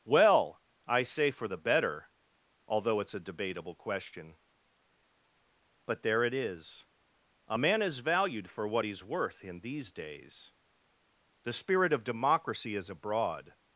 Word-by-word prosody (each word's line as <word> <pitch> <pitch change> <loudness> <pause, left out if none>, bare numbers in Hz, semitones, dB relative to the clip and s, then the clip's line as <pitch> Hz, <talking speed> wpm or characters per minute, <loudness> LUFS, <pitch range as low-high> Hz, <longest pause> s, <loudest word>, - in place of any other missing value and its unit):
Well, - - +6 0.3
I 125 +1 +4
say 145 +3 +2
for - - -6
the - - -6
better, - - +1 0.6
although 110 0 +1
it's 100 - -6
a - - -5
debatable 95 -1 -7
question. 80 0 -8 1.5
But - - -4
there 110 +2 +3
it 120 +1 +1
is. 90 -12 -6 0.6
A 110 - -1
man 210 - +4
is 165 -10 -1
valued 160 - +1
for 105 - -5
what 115 +1 +1
he's 100 -3 -6
worth - - -4
in 90 -2 -12
these 130 -2 -7
days. 75 -4 -12 0.9
The 120 - -5
spirit 185 - +3
of 135 -6 +1
democracy 120 -1 0
is 100 -3 -5
abroad. 105 +5 -3
115 Hz, 140 wpm, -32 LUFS, 100-140 Hz, 1.5 s, Well